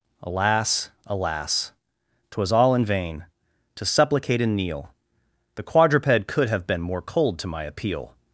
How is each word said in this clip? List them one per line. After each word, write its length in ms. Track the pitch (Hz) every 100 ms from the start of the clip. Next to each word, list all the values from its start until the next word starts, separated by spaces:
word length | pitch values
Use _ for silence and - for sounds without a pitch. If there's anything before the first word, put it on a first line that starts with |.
| _ _
Alas! 640 | 90 92 101 110 110 - - _ -
alas! 640 | 101 87 78 76 - - _ _ _ _ _ _
'twas 220 | - 95
all 220 | 110 127
in 120 | 123 107
vain, 400 | 98 87 78 - _ _ _ _ -
to 80 |
supplicate 560 | 101 - 151 143 139 120
and 160 | 117 104
kneel, 380 | 90 73 71 _ _ _ _ _ _ -
The 60 |
quadruped 640 | - 165 165 143 143 117 101
could 220 | - 120
have 180 | 107 90
been 140 | 87
more 220 | 87 90
cold 360 | - 170 139 82
to 80 | 92
my 160 | 80
appeal! 520 | 73 - 107 80 60 _ _